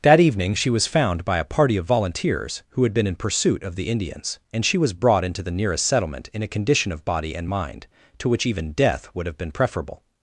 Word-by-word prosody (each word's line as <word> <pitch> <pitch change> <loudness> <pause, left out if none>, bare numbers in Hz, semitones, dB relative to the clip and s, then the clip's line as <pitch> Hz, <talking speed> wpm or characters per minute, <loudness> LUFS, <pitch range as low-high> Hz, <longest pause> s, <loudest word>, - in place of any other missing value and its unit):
That 150 +2 +10
evening 105 - +4
she 130 - +2
was 115 -3 +3
found 85 -1 +1
by 90 -1 0
a 80 - 0
party 135 - +2
of 90 - -3
volunteers 95 -7 -1
who 130 - -2
had 120 -4 +3
been 115 -1 +2
in 95 -3 -2
pursuit - - +1
of 95 -3 -9
the 95 - -6
Indians, 110 -9 -4
and 115 0 -2
she 195 - +4
was 150 - +2
brought 90 +1 +4
into 90 -2 -5
the 90 - -6
nearest 90 -2 0
settlement - - 0
in 110 - -6
a 110 - -3
condition 105 +1 +1
of 80 -2 -10
body 80 -2 -3
and 85 +2 -6
mind 95 -7 -6 0.3
to - - -2
which 120 +1 +1
even 80 -10 -3
death - - +1
would 90 -1 -6
have 85 - -7
been 85 -4 -7
preferable. - - -3
95 Hz, 240 wpm, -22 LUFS, 85-115 Hz, 0.3 s, That